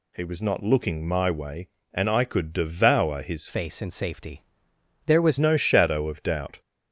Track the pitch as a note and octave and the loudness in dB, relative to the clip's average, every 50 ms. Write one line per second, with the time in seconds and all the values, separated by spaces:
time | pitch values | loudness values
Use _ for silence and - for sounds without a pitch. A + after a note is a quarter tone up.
0 | _ _ _ - F2+ E2+ F2 F2 G#2+ G#2 F#2 - - G#2+ C3 B2 - - E2 D#2+ | _ _ _ -8 -6 -6 -6 -4 -2 -2 -2 -2 2 2 2 2 2 -2 -4 -2
1 | D#2+ E2 F2+ F#2 F#2 F#2 E2+ D2+ D2 C#2+ C#2+ E2+ F#2 _ _ _ _ _ - F#2 | -2 -2 0 2 2 0 0 -2 -6 -8 -8 -10 -12 _ _ _ _ _ -4 -2
2 | G2 G#2+ G#2+ A#2+ B2+ - - G2 D#2+ D#2+ D#2+ F#2 E2 D#2+ E2 F2 A2+ A#2+ C#3+ B2 | 0 2 2 2 0 0 0 -2 -2 0 -2 -2 -2 -2 0 4 4 4 4 4
3 | F2 D#2 C#2+ C#2+ C#2 - E2+ D2+ - - - - F2 E2 - - G#2+ F2+ - - | 2 0 -2 -6 -6 -6 -8 -8 -8 -6 -6 -6 -4 -4 -6 -6 -6 -6 -6 -4
4 | G2+ F2 D#2+ - - D#2+ C#2 - _ _ _ _ _ _ _ _ _ _ _ _ | -6 -6 -6 -8 -12 -14 -14 -14 _ _ _ _ _ _ _ _ _ _ _ _
5 | _ D3 D#3 E3+ E3+ E3 C#3+ C#3 D3+ D#3 D#3+ D3 - - - G#2+ F2 D#2 D#2 D2+ | _ 2 2 4 4 4 2 4 2 2 2 2 2 4 4 4 4 4 2 -2
6 | D2+ D#2 D2+ - _ F2+ D#2+ D2+ C#2+ - - - _ _ _ _ _ _ | -2 -4 -6 -4 _ -4 -2 -2 -4 -8 -12 -18 _ _ _ _ _ _